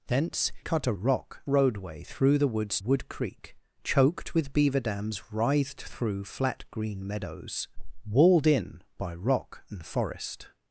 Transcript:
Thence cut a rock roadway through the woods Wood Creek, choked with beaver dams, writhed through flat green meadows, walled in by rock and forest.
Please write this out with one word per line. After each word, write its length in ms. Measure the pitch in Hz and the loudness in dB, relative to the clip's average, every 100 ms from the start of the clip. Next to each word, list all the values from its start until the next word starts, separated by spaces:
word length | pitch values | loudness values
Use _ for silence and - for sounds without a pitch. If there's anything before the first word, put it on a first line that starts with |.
| - | 0
Thence 440 | 127 160 - - - | 0 0 0 0 -2
cut 280 | - 160 131 | -2 0 0
a 60 | |
rock 500 | 98 110 127 - - - | 0 0 0 -2 -12 0
roadway 540 | 139 135 101 92 80 | 4 4 0 -10 -12
through 360 | - - 135 143 | -12 2 4 6
the 100 | 143 | 2
woods 320 | 110 107 - | 0 0 0
Wood 300 | 104 135 - | 2 0 -2
Creek, 480 | - 107 - - - _ _ | -6 -8 -8 -20 -20 _ _
choked 500 | - - 135 180 - | 0 4 4 2 -2
with 200 | 165 135 | -2 0
beaver 260 | 147 143 135 | 2 2 0
dams, 520 | 113 101 107 107 - | -2 -4 -4 -4 -6
writhed 500 | 107 120 147 135 - | -2 2 2 0 -6
through 420 | - - 113 98 | -14 -4 -2 -2
flat 400 | 98 - 131 - - | -6 -2 -2 -2 -10
green 360 | 113 110 98 98 | -6 -6 -4 -6
meadows, 600 | 104 92 82 - - - - - - 104 | -6 -6 -8 -4 -2 -2 -4 -4 -4 0
walled 400 | 110 175 175 151 | 6 6 6 4
in 360 | 139 85 - _ - | 2 0 -12 _ -8
by 160 | 90 | -6
rock 500 | 85 107 127 - - - | -4 0 0 -2 -20 -12
and 140 | 98 | -10
forest. 640 | - 127 98 - - - - _ _ | -4 -2 -2 -4 -8 -10 -14 _ _